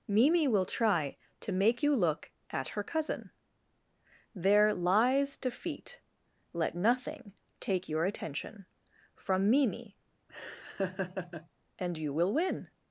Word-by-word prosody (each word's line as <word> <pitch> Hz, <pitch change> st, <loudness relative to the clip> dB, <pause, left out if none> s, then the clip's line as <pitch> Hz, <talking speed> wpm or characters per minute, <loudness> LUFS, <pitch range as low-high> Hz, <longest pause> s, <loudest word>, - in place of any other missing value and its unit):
Mimi 285 Hz, +10 st, +4 dB
will 205 Hz, -7 st, +3 dB
try 180 Hz, -, +1 dB, 0.2 s
to -, -, -4 dB
make 220 Hz, +9 st, +2 dB
you 290 Hz, 0 st, +4 dB
look 170 Hz, -, 0 dB, 0.2 s
at 135 Hz, -, -3 dB
her 205 Hz, -, -3 dB
cousin. 315 Hz, +8 st, -3 dB, 1.0 s
There 205 Hz, +2 st, +4 dB
lies 245 Hz, +11 st, +3 dB
defeat. 260 Hz, -, -5 dB, 0.5 s
Let 170 Hz, -1 st, -1 dB
nothing 230 Hz, +2 st, -1 dB, 0.3 s
take 185 Hz, -2 st, -1 dB
your 160 Hz, +2 st, 0 dB
attention 195 Hz, +2 st, -5 dB, 0.5 s
from 195 Hz, +1 st, +1 dB
Mimi, 235 Hz, -5 st, +1 dB, 1.8 s
and 175 Hz, -2 st, -3 dB
you 150 Hz, -2 st, -3 dB
will 175 Hz, +6 st, +2 dB
win. 350 Hz, +5 st, -1 dB
205 Hz, 110 wpm, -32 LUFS, 180-250 Hz, 1.8 s, Mimi